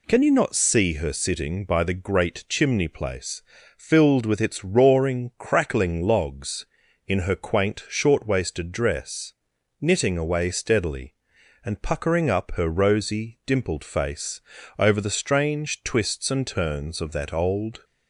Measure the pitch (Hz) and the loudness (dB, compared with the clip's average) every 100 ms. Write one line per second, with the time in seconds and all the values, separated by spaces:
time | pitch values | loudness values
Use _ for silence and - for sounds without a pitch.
0 | - 233 294 269 190 - - 117 90 73 | 2 4 6 4 2 0 2 2 2 0
1 | 80 - - 87 73 92 95 85 85 92 | -4 -4 -4 -2 -2 -6 0 0 0 -4
2 | 95 98 87 - - - 143 113 82 - | 0 0 0 -4 -8 0 2 2 -2 -4
3 | 67 64 - - _ - - _ - 160 | -8 -8 -12 -14 _ -20 -20 _ 4 6
4 | 151 135 110 104 110 - 95 110 135 131 | 6 4 2 0 0 -4 0 6 6 6
5 | 135 127 120 _ - 165 151 113 90 82 | 2 -4 -8 _ 0 0 2 0 2 0
6 | 92 110 73 67 67 - - _ _ _ | 2 2 0 -8 -10 -12 -14 _ _ _
7 | - 98 87 90 - 107 98 - - - | -4 -2 0 -4 0 0 0 -4 -10 -2
8 | 147 139 104 95 90 - 85 90 117 73 | 2 2 2 -2 -2 -6 -8 -2 -2 -2
9 | - - - _ _ _ _ _ 147 185 | -6 -14 -14 _ _ _ _ _ -2 0
10 | 110 90 80 87 90 - - 110 85 67 | 0 -2 -2 0 -2 -4 0 0 0 -8
11 | 64 _ _ _ _ _ - 101 - 156 | -14 _ _ _ _ _ -8 -6 -4 -2
12 | 165 170 156 92 - - 85 82 98 107 | 0 0 2 0 -2 -2 -2 2 4 2
13 | - 107 113 _ - 131 104 76 - 80 | 0 -6 -8 _ -2 -2 -2 -8 -4 -4
14 | 71 73 - - _ - - - 104 104 | -4 -6 -10 -12 _ -20 -16 2 2 2
15 | 101 - - 139 147 151 151 - - 120 | -2 -6 0 0 0 -4 -6 -8 -2 -2
16 | 101 - - 135 127 - 82 73 73 - | -2 -6 -4 -2 -2 -2 -2 -4 -6 -8
17 | 80 78 73 82 87 101 110 113 _ _ | -6 -6 -4 -2 0 -2 -6 -10 _ _